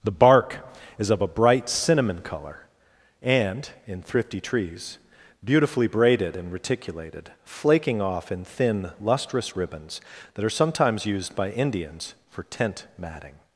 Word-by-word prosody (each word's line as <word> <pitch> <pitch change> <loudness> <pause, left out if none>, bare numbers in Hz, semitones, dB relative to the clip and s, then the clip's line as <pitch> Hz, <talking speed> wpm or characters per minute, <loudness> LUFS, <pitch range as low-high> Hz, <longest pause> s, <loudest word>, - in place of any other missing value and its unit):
The 110 - -1
bark 125 +7 +7 0.4
is 105 -1 -1
of 110 - +2
a 100 - +1
bright 120 +7 +3
cinnamon 120 - +2
color, - - -12 0.6
and, 125 0 0 0.2
in 95 -5 -11
thrifty 110 -2 -3
trees, 90 -7 -5 0.5
beautifully 145 -2 +3
braided 115 -2 +3
and 90 -1 -11
reticulated, 85 -6 -7
flaking 150 -7 +1
off 95 -3 -4
in 90 -1 -7
thin, 105 -7 -2
lustrous - - -2
ribbons 80 -4 -8 0.3
that 105 - -4
are 110 - 0
sometimes 115 - +1
used 95 -4 -4
by 95 -1 -3
Indians 90 - -5 0.2
for - - -12
tent - - -5
matting. - - -14
110 Hz, 135 wpm, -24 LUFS, 90-125 Hz, 0.6 s, bark